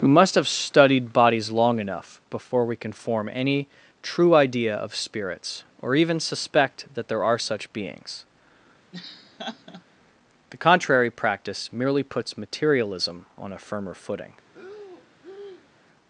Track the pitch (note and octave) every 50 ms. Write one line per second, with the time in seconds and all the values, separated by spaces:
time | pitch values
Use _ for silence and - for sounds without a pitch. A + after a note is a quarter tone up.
0 | - C3+ C#3 D#3+ F#3+ F3+ - F#3 C#3+ - - - - - - D#3 C#3 C3+ C3+ C3
1 | B2 A2+ A2+ B2 A#2+ A#2 A#2 A2+ G#2 A2 A2 A2+ A#2 A#2+ A#2 A2+ G#2 G2 F#2 E2
2 | - - - - _ _ - A2+ - - - B2 A#2+ A#2 A#2 - - A2 G#2 -
3 | - - A2+ A2 G#2 A2 - B2+ C3 C#3 C#3 C#3+ C#3 _ _ - _ _ _ _
4 | - - - - F3 F3 E3+ D3+ C#3+ C3 B2 B2 A#2 A2 G#2 G#2 G2+ A2 - -
5 | - - - A2+ G2+ F#2 E2+ D#2+ - - - - - _ _ - - B2 C3 D3+
6 | E3+ E3 E3 D#3+ - - - - - - - D3+ C3+ C3+ _ - - - - A#2+
7 | A2+ - A#2 G#2+ F#2 A2 A#2 A2+ - - A2 G#2 - - - A2 G2 D2+ - -
8 | - - - - - _ _ _ _ _ _ _ _ _ _ _ _ _ - F3
9 | - - - - - _ _ _ G3+ E3+ - _ _ - - F3+ _ _ _ _
10 | _ _ _ _ _ _ _ _ _ _ - - - D#3+ F3+ F3 - - C#3+ B2+
11 | B2 A#2 - - - A2 G2+ - _ G#2 G2 - - - - A2+ B2+ C3+ C#3 C#3+
12 | C3+ _ - B2+ A2+ - - - G#2+ _ - - D3+ D3+ D3 B2+ A2+ G2+ F#2+ F2
13 | F2 F2 F2 F2+ F#2 _ _ - F#2+ G2 F#2+ E2+ - - G#2 G#2 G2+ F2+ E2+ -
14 | - - G#2 F2+ - - - _ _ _ _ F4+ F#4+ F#4+ G#4 G#4+ G#4 F#4+ F4+ -
15 | _ _ _ _ _ E4+ G4 G4+ G4+ G4+ F#4 D#4+ _ _ _ _ _ _ _ _
16 | _